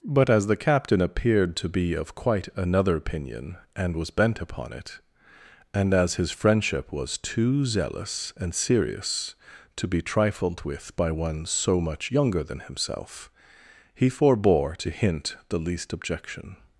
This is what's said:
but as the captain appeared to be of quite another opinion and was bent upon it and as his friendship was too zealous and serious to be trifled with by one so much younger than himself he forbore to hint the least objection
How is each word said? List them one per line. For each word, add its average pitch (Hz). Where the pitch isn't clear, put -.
but 135
as 104
the 107
captain 135
appeared 92
to 90
be 87
of 80
quite 104
another 92
opinion 73
and 90
was 82
bent 110
upon -
it -
and 98
as 90
his 85
friendship 107
was 71
too 131
zealous -
and 87
serious -
to -
be 90
trifled 98
with -
by 82
one 80
so 90
much 80
younger 127
than -
himself -
he 127
forbore 101
to -
hint 82
the 87
least 85
objection -